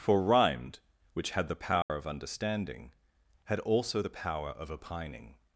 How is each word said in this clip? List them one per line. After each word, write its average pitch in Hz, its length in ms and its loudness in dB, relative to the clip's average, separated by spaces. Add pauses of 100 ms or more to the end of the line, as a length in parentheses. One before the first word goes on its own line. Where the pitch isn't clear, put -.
For 101 180 6
Rhymed, 92 600 4 (320)
which - 200 -4
had 87 180 0
the 82 100 -4
power 85 380 0
of 76 100 -8
understanding, 73 840 -6 (580)
had 101 80 0
also 110 420 2
the 95 120 -2
power 76 400 -4
of 78 200 -10
opining. 73 680 -10 (180)